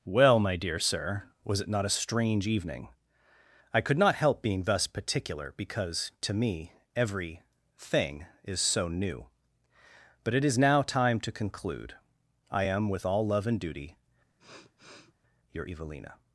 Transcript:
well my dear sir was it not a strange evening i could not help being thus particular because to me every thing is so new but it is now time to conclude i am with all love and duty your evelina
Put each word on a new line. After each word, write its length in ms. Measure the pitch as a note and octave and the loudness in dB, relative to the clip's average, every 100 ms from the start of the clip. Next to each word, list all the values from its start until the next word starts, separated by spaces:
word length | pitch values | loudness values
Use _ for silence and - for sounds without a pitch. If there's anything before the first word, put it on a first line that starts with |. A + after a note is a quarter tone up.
well 340 | - G2+ C#3 A#2 | 0 6 8 8
my 160 | G2+ | 4
dear 240 | F2+ F2+ D#2+ | 0 -2 -2
sir 460 | - E2 E2 G2+ - _ | -2 -2 -4 -6 -8 _
was 180 | - G2+ | -4 -2
it 80 | G2+ | 0
not 160 | G#2 | -2
a 140 | G2 - | 0 -2
strange 480 | - A2+ A2+ G#2+ G2 | -2 0 2 0 0
evening 420 | A2 E2 B1+ A#1 - _ _ _ _ _ - _ | -2 -2 -8 -12 -18 _ _ _ _ _ -20 _
i 100 | A#2 | 0
could 180 | A2 C#3 | 2 4
not 160 | G3+ | 4
help 260 | - D3+ A#2+ | 6 2 4
being 220 | A2 F#2+ | 0 0
thus 240 | F#2 G2 - | 2 2 0
particular 680 | - - C#3+ - D2+ C#2 - | -4 -4 -4 -4 -8 -8 -8
because 540 | G2 - F2+ E2 - _ | -8 -4 -4 -6 -8 _
to 120 | - | -4
me 400 | G#2 A#2+ E2 E2 _ _ | 0 0 -2 -8 _ _
every 480 | - A#2+ G2 E2+ D#2+ _ _ _ _ | -2 0 -2 -8 -12 _ _ _ _
thing 480 | - D#3 D#2+ D2 D#2 _ | -2 0 0 -6 -14 _
is 160 | - F#2 | -8 -2
so 280 | - A2 F2 | 0 0 -2
new 400 | F2 G2 B1+ - _ _ _ _ _ - - - _ | -2 -4 -4 -12 _ _ _ _ _ -20 -20 -20 _
but 100 | - | -2
it 120 | B2 C#3+ | 2 2
is 120 | A#2+ | 4
now 240 | C#3 C#3+ | 6 4
time 380 | C3+ C3+ B2 A2+ | 2 2 2 2
to 140 | - | -4
conclude 600 | - G2+ - F#2+ B1+ A1 - _ _ _ _ _ | -6 -6 -4 -6 -6 -10 -16 _ _ _ _ _
i 140 | G2 | -2
am 280 | F#2+ F#2+ G#2+ | 0 0 0
with 140 | F#2+ | -2
all 220 | F#2 G2+ G#2+ | 0 0 2
love 220 | G#2 G#2 | 0 0
and 120 | A2 | -2
duty 360 | E2+ D2 C#2+ - _ _ _ _ - - - _ - - - _ _ _ _ | -4 -8 -12 -16 _ _ _ _ -20 -20 -20 _ -20 -20 -20 _ _ _ _
your 140 | E2+ | -10
evelina 520 | D2+ D#2+ D#2+ D2 G#1 - _ | -10 -10 -10 -12 -14 -20 _